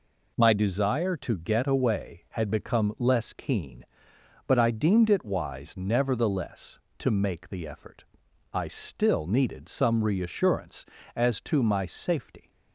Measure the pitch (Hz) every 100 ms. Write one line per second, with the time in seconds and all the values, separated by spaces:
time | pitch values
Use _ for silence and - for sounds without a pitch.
0 | _ _ _ - 113 104 104 90 101 131
1 | 180 175 - 95 80 110 131 135 127 95
2 | 62 - _ - 107 104 - 117 104 -
3 | 120 127 - - - 117 71 60 - _
4 | _ _ _ - - 120 117 113 151 220
5 | 220 196 104 95 73 67 71 - 95 120
6 | 135 120 113 95 85 - - - _ _
7 | 131 101 98 85 - 92 76 73 - -
8 | _ _ _ _ _ 92 95 - - -
9 | 214 110 80 117 127 - 69 - 120 113
10 | 107 98 87 - 180 135 - - - -
11 | - - 120 117 - 147 113 101 95 -
12 | - 160 - - _ _ _